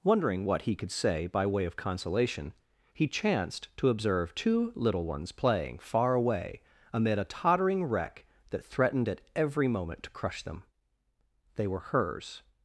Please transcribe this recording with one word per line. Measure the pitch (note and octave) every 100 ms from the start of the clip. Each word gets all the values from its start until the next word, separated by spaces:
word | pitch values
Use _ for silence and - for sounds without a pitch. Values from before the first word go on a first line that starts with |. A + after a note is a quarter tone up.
Wondering | F#3 A3 D3 F#2
what | G2 F2
he | -
could | G#2 F#2
say | - A2 D#2+ F2
by | G2+
way | G2 G2+
of | F2
consolation, | - G2+ F#2 E2+ G2+ A#2+ - C#2+ - _ _ _
he | - D3+
chanced | - G#3 D3 F#2 - - -
to | C3+
observe | A2 G#2+ F#2 E2+
two | - A3+ A#3 A#3 -
little | A#2 F#2+
ones | E2 C#2+ E2+
playing | - B2+ G2+ C2+ B1
far | - A2+ B2
away | B2+ A#2+ G#2 E2+ - _ _ _
amid | A#2 A2 G#2
a |
tottering | G2 - E3+ F3+ F#3+ F#3+
wreck | D#3+ G#2 E2 - _ _ _
that | F2+
threatened | - - B2+ C3 A2
at | F2+ _ E3+
every | D#3 D3 C3
moment | G#2+ E2+ D#2
to | -
crush | - F2+ -
them. | - E2 - _ _ _ _ _ _ _ _ -
They | G#2
were | F#2
hers. | - C#3 F2+ - - - _ _